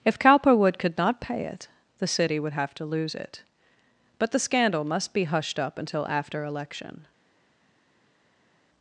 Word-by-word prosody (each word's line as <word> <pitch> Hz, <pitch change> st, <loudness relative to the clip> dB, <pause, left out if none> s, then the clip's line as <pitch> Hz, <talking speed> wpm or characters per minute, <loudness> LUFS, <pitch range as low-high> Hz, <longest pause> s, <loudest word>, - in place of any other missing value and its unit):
If 220 Hz, -1 st, +2 dB
Cowperwood 265 Hz, -8 st, +7 dB
could 180 Hz, -3 st, -2 dB
not 235 Hz, +8 st, +1 dB
pay 240 Hz, -2 st, -6 dB
it, 195 Hz, -3 st, -11 dB, 0.3 s
the 190 Hz, -, -2 dB
city 165 Hz, -3 st, +1 dB
would 150 Hz, 0 st, -5 dB
have 140 Hz, -1 st, -4 dB
to 160 Hz, -, -9 dB
lose 160 Hz, 0 st, -4 dB
it; -, -, -12 dB, 0.8 s
but 225 Hz, 0 st, -1 dB
the 270 Hz, -, +2 dB
scandal 225 Hz, -, +2 dB
must 165 Hz, +5 st, -3 dB
be 200 Hz, -3 st, 0 dB
hushed 160 Hz, -2 st, -3 dB
up -, -, -4 dB
until 155 Hz, -1 st, -5 dB
after 145 Hz, +1 st, -4 dB
election. 145 Hz, 0 st, -10 dB
165 Hz, 155 wpm, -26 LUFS, 150-225 Hz, 0.8 s, Cowperwood